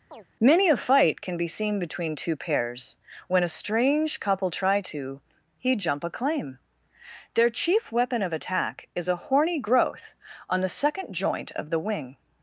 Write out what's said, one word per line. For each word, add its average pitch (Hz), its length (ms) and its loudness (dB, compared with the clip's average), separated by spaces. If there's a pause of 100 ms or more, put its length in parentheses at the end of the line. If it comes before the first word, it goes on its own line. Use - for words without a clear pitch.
(400)
Many 339 280 6
a 285 80 4
fight 240 440 4
can 180 160 -4
be 170 120 -2
seen 208 320 0
between 165 340 -4
two 156 220 -2
pairs, 123 580 -2 (320)
when 180 160 2
a 175 60 0
strange 277 720 0
couple 190 300 0
try 196 320 0
to" 135 360 -6 (400)
he 254 160 0
jump 170 300 -2
a 170 60 -4
claim." 233 480 -4 (760)
Their 233 140 6
chief 349 420 0
weapon 240 320 0
of 170 100 -2
attack 151 600 -4
is 175 140 0
a 180 80 2
horny 302 420 0
growth - 560 0 (340)
on 185 120 0
the 185 80 0
second 302 440 -2
joint - 440 -4
of 151 140 -6
the 165 100 0
wing. 160 340 -6 (280)